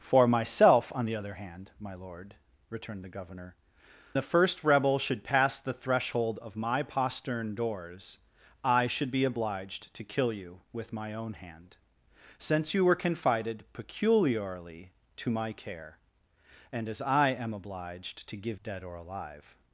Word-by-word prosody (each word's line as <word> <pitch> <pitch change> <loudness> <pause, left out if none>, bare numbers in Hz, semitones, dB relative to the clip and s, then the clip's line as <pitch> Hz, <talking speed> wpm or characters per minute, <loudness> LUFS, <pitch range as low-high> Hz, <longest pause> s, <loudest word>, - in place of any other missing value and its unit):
"For 130 -2 +6
myself, 115 0 +7
on 125 -2 -2
the 110 0 -2
other 100 -2 -8
hand, 95 0 -14
my 100 -2 -10
lord," 90 +2 -15 0.3
returned 110 -4 -10
the 95 -1 -15
governor, 90 -1 -12 0.6
"the 135 0 -1
first 180 -1 +4
rebel 140 -2 +5
should 130 -6 -2
pass 135 0 +3
the 130 -2 -5
threshold 125 -3 -1
of 110 -2 -14
my 120 +6 0
postern 130 -5 -3
doors 95 -6 -6 0.5
I 125 0 +5
should 140 +1 -1
be 135 0 +1
obliged 105 -7 -3
to 115 - -9
kill 115 +3 -1
you 90 -3 -13
with 115 0 -8
my 110 0 -7
own 110 0 -7
hand, 85 0 -18 0.6
since 155 0 +1
you 190 -2 +3
were 180 -1 +6
confided 115 - -1
peculiarly 95 - 0 0.2
to 125 - -4
my 110 -1 -2
care - - -13 0.7
and 115 -2 -5
as 110 +4 -3
I 140 +1 +4
am 120 -3 -3
obliged 90 -3 -10
to 110 - -8
give 110 0 -7
dead 100 -4 -8
or 90 -1 -11
alive." 90 +3 -12
115 Hz, 155 wpm, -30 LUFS, 95-130 Hz, 0.7 s, myself